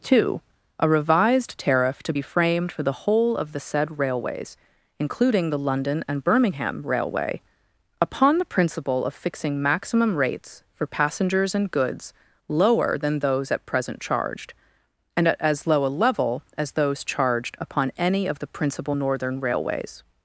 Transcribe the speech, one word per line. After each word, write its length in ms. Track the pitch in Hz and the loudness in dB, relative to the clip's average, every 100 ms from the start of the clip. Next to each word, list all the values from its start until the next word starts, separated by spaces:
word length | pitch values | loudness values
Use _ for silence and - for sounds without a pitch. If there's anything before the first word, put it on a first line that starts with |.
Two, 400 | - 254 107 170 _ _ _ - | 6 4 4 -2 _ _ _ -2
A 100 | 156 | 2
revised 680 | 156 151 165 214 262 240 - | 2 4 4 6 2 0 -4
tariff 420 | - 131 127 139 | 2 2 2 -2
to 100 | - | -4
be 100 | 143 | -4
framed 500 | 139 - 170 170 175 | -2 0 2 2 -2
for 120 | - | -2
the 200 | 139 139 | -4 -2
whole 340 | - 220 233 226 | 0 2 2 0
of 140 | 151 | -4
the 100 | 151 | -8
said 380 | - 147 156 147 | -4 -2 -2 -2
Railways, 580 | 135 127 - - - - _ _ _ _ | -2 0 -4 -8 -10 -14 _ _ _ _
including 520 | 147 - 254 208 165 | -6 2 2 4 0
the 80 | 147 | 0
London 460 | 139 135 135 151 - | 0 0 0 -2 -2
and 180 | 143 | -2
Birmingham 580 | 165 240 233 139 113 - | 2 4 2 0 -4 -4
Railway, 580 | 139 123 - - 71 - _ _ _ _ _ _ | -2 -2 0 -2 -2 -6 _ _ _ _ _ _
upon 380 | - - 269 330 | -4 2 2 4
the 60 | |
principle 600 | 359 - 175 - 139 127 | 0 0 0 0 -2 0
of 80 | 123 | -2
fixing 480 | - - - 151 143 | -4 -8 -4 -4 0
maximum 540 | 143 170 - 233 226 | 0 0 0 0 2
rates 480 | 160 131 - - - _ | 2 0 -2 -10 -20 _
for 140 | _ 147 | _ -6
passengers 680 | - 151 - 185 190 190 | 0 -2 0 0 2 0
and 180 | 202 202 | -2 -2
goods 420 | 147 127 - - _ _ _ - | 0 -2 -4 -14 _ _ _ -4
lower 500 | 151 208 220 - 143 | 2 4 4 2 0
than 220 | 147 151 | 0 0
those 320 | 139 135 135 | 0 0 -2
at 160 | - - | -4 -2
present 340 | 131 - - | -4 -4 -10
charged, 520 | - 127 - - - - _ _ _ _ _ - | -4 -2 -2 -6 -14 -20 _ _ _ _ _ 0
and 100 | 170 | 0
at 140 | - | 2
as 260 | 156 147 170 | 0 0 2
low 180 | 151 | 2
a 60 | 135 | 2
level 520 | 143 233 214 120 127 _ - | 2 0 2 -2 -2 _ -6
as 160 | 147 | -4
those 300 | - 143 139 | 0 0 -2
charged 540 | - - 131 120 120 - | -6 0 0 0 -4 -10
upon 320 | 165 - 135 - | -4 -2 -2 -2
any 300 | 180 190 190 | -2 0 -2
of 120 | 147 | -6
the 80 | - | -8
principal 480 | - 147 - 143 | -2 -2 -2 -4
Northern 480 | 143 135 135 127 131 | -2 -2 -2 -2 -4
Railways. 640 | 131 90 78 - - - _ _ | -2 -2 -2 -4 -8 -14 _ _